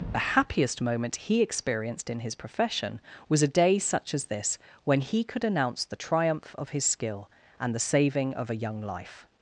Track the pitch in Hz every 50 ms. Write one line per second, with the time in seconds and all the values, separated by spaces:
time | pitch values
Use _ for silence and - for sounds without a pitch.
0 | - - - 113 - - - 269 269 - - - 135 120 - - 131 120 117 117
1 | 117 117 - - - - 214 233 220 - - - - 135 117 110 110 117 117 -
2 | - - 117 117 117 117 - - - 113 - - 233 226 - - - 104 110 113
3 | _ - - - - _ 156 151 151 143 - 175 170 185 196 202 - - - -
4 | _ - - 143 - _ 107 104 101 - - - - - - _ _ 151 139 139
5 | 135 - - 220 233 - - 240 233 220 196 156 131 123 120 - - _ - _
6 | - - 165 160 165 165 156 151 - - - - 147 - - 143 - - - _
7 | 123 110 104 101 107 _ _ _ _ _ _ _ 123 123 113 113 - - - 143
8 | 147 143 139 143 131 135 131 - 123 113 117 110 113 110 110 107 107 101 92 87
9 | 87 - - - - _ _ _